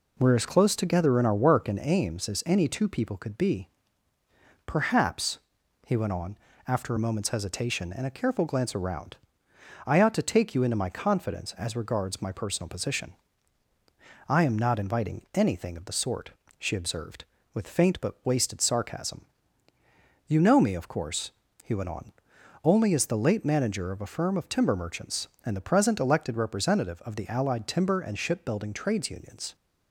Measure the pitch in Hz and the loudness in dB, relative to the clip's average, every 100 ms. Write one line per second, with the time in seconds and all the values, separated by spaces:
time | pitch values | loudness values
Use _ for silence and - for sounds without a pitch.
0 | _ _ 127 123 - 175 202 - 180 175 | _ _ 4 4 4 4 4 2 2 4
1 | 160 123 120 104 143 135 - 98 131 190 | 4 4 4 4 4 4 2 -4 0 0
2 | 101 82 - 101 - 196 151 - 107 - | 0 -4 -6 -6 0 2 2 0 -2 -2
3 | 110 98 113 104 196 104 85 _ _ _ | -4 -4 -8 -2 -2 -2 -8 _ _ _
4 | _ _ _ _ _ _ - 156 143 240 | _ _ _ _ _ _ -4 -2 2 2
5 | 101 - - - _ _ _ _ - 120 | 2 -2 -6 -6 _ _ _ _ -2 0
6 | 107 90 87 104 _ _ - 127 - 113 | 0 -2 -6 -10 _ _ -2 -2 0 -2
7 | 113 107 104 113 98 - 120 - 87 95 | 0 -2 -2 -4 -4 -4 -4 -4 -6 -6
8 | 131 - 254 254 165 135 123 101 92 82 | -8 -2 -2 0 0 0 -2 -2 -4 -6
9 | - - _ _ _ _ - - - 156 | -10 -20 _ _ _ _ -20 -14 2 4
10 | 220 - - 220 214 131 127 110 92 - | 4 2 2 2 2 2 2 2 -2 -2
11 | 202 196 - 87 92 - 113 113 107 110 | 0 0 -2 -8 -10 -8 -6 -4 -2 -2
12 | 95 - 98 - 104 - 85 90 - - | -2 -4 -6 -4 -6 -6 -8 -6 -4 -4
13 | - - _ _ _ _ _ _ _ _ | -8 -18 _ _ _ _ _ _ _ _
14 | - - - 156 151 110 120 110 98 117 | -20 -20 0 4 4 4 2 0 0 -2
15 | 95 95 _ - 208 92 90 82 92 - | -2 -6 _ 0 0 0 -8 -10 -8 -6
16 | - 104 - _ _ _ - 101 85 85 | -4 -6 -8 _ _ _ -4 -2 -2 -4
17 | 78 - - _ _ 113 - - 180 - | -8 -16 -20 _ _ -10 -4 2 2 2
18 | 104 - - 127 - - - 120 - - | -6 -4 -2 0 0 -2 0 0 -2 -8
19 | - - _ _ _ _ _ _ _ _ | -10 -12 _ _ _ _ _ _ _ _
20 | _ _ _ 156 185 277 131 90 - 107 | _ _ _ 4 6 6 4 0 -6 -8
21 | 78 - - _ _ _ - 107 90 76 | -6 -6 -8 _ _ _ -4 -4 -4 -8
22 | - _ _ _ - - 156 214 220 156 | -12 _ _ _ -20 0 4 6 6 2
23 | - 110 123 220 143 151 120 98 90 98 | 2 2 4 2 2 2 0 -2 -6 -6
24 | 101 - 175 190 - - 214 95 85 - | -8 -2 -2 -2 -2 0 2 2 -4 -8
25 | - - - _ - 92 - 185 214 214 | -8 -8 -8 _ -6 -6 2 4 4 0
26 | 131 156 - 117 113 104 95 196 95 82 | 2 2 2 -4 -2 -2 0 0 -2 -6
27 | - 110 98 120 139 120 110 - 185 190 | -8 -8 -4 -2 -2 -2 -2 -2 0 0
28 | 131 104 - 175 - 107 104 101 - 220 | -2 -6 -2 -2 -2 -4 -6 -4 -2 -2
29 | - 76 - - - - _ _ _ | -4 -10 -14 -14 -14 -14 _ _ _